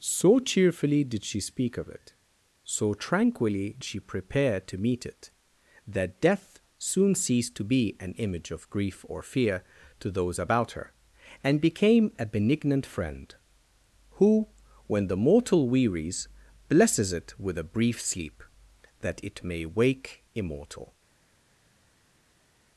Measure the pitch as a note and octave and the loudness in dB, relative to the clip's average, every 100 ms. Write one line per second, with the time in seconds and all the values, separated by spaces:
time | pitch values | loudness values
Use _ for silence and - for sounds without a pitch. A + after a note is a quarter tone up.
0 | - - F3 B3+ C4 G3 F3+ E3 D3 D3 | -4 2 6 6 4 2 2 2 0 0
1 | C3 B2 - G#2 - - B2 - D#2 - | 0 -6 -6 -6 -6 -4 -4 -4 -10 -14
2 | - _ _ _ _ _ - - G#2 G#2 | -20 _ _ _ _ _ -10 -2 -2 -2
3 | - F3+ A#3+ A#3 A2 G2+ G2+ B2 - G2+ | -2 0 0 0 -2 -2 -6 -10 -12 -12
4 | - G2 - C#3 C#3 F#2+ - F#2+ A2+ A#2+ | -8 -10 -4 -2 0 -2 -6 -4 -2 -2
5 | - _ - _ _ _ _ _ - G2 | -6 _ -20 _ _ _ _ _ -8 -4
6 | F#2 - D#3+ G3 - - _ _ - F#3 | -4 2 2 2 -4 -20 _ _ -4 2
7 | G3 F3+ - B2 A#2 - G#2 C3 G#2 - | 2 2 0 0 0 -8 -2 0 0 -4
8 | F#2 - G#2+ E2+ - D#2+ - G2+ G2 - | -12 -6 -4 -4 -8 -12 -6 -4 -4 -6
9 | - D#2+ - C3+ A2+ F#2 _ - - _ | -12 -12 -6 0 0 0 _ -20 -20 _
10 | G#2+ F#2 F2+ F2 F2 A#2 A2+ - - _ | -4 -2 -2 -2 0 0 0 -6 -14 _
11 | _ _ - - C3+ D3+ E3 - G#3 A#3 | _ _ -20 -4 0 2 2 4 6 6
12 | G#3+ - G#2+ G#2 G#2+ D#3 C#3+ C#3 - - | 4 -2 -4 0 2 2 2 0 -2 -6
13 | E2 C#2 C2+ - _ _ _ _ _ _ | -6 -8 -16 -20 _ _ _ _ _ _
14 | _ - G3+ A3 A3 _ _ - - G#2 | _ 2 4 4 0 _ _ -20 -2 0
15 | F#2+ F#2+ B2 A3+ A#3+ F3 B2 C3 A#2+ E2+ | 0 2 4 4 4 2 4 2 2 0
16 | D#2+ - - - - - _ D#3 A3+ - | -6 -8 -12 -18 -20 -20 _ 4 6 2
17 | F#2+ E2+ - - G2 E2+ D#2+ A2 A#2 A#2 | 0 -2 -8 -8 -6 -6 -6 0 0 0
18 | - F#2+ D2+ - - _ - _ _ _ | -6 -6 -8 -12 -20 _ -20 _ _ _
19 | F#2+ E2+ G2+ - F2+ E2+ E2 F#2 B2+ C3 | -8 -6 -12 -10 -8 -6 -4 2 2 2
20 | - - _ A#2 F2+ C#2+ D2 - - _ | -10 -20 _ -8 -6 -8 -12 -16 -18 _
21 | _ _ _ _ _ _ _ _ _ _ | _ _ _ _ _ _ _ _ _ _
22 | _ _ _ _ _ _ _ | _ _ _ _ _ _ _